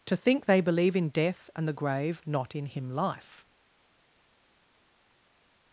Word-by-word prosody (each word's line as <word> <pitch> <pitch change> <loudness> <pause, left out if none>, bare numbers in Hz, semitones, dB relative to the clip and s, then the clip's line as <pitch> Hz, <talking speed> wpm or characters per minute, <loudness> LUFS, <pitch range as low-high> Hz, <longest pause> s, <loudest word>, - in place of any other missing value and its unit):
To 190 - +1
think 250 +10 +2
they 190 -2 +7
believe 175 +1 +3
in 170 -5 +1
death 165 +5 -1
and 160 -1 -3
the 155 - -1
grave, 145 +4 -3
not 145 0 -3
in 145 -1 -5
him, 130 -1 -8
Life! 130 - -5
160 Hz, 135 wpm, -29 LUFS, 145-180 Hz, -, they